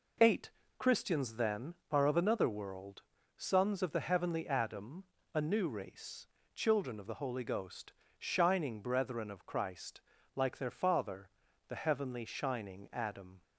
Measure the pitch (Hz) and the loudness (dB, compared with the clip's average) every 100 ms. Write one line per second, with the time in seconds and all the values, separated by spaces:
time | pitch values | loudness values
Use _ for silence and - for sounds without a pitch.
0 | _ _ 233 196 - _ _ _ 254 247 | _ _ 6 6 -4 _ _ _ 2 2
1 | - 156 120 113 110 104 139 - _ 147 | 2 0 0 0 0 0 -6 -12 _ 2
2 | 143 151 185 226 143 104 98 95 101 98 | 4 4 2 2 2 0 -6 -6 -10 -14
3 | _ _ _ _ - 185 202 196 170 156 | _ _ _ _ 2 2 4 0 0 -2
4 | 147 180 175 165 156 135 110 104 104 165 | 0 0 2 -2 0 0 0 -4 -8 -12
5 | - _ _ 156 151 214 170 107 104 - | -14 _ _ 0 2 0 0 -2 -6 -12
6 | - - - _ _ - 226 220 147 107 | -14 -14 -18 _ _ -2 2 2 2 -6
7 | 98 110 131 127 120 110 92 - - _ | -6 -4 -2 -2 0 -2 -2 -12 -18 _
8 | _ _ - - 175 190 143 110 107 127 | _ _ -4 4 4 4 0 -4 0 0
9 | 127 117 104 98 - 131 98 90 - - | 0 -2 -4 -8 -4 -2 -2 -4 -14 -16
10 | _ _ _ - 135 - 131 - 185 165 | _ _ _ -2 -2 0 -6 0 2 2
11 | 98 95 95 _ _ _ _ 120 160 135 | 0 -8 -12 _ _ _ _ -4 0 0
12 | 135 123 110 - 143 120 104 92 101 131 | -2 -4 -6 -4 -2 -2 -4 -10 -10 -4
13 | 110 101 92 95 _ | -4 -6 -14 -18 _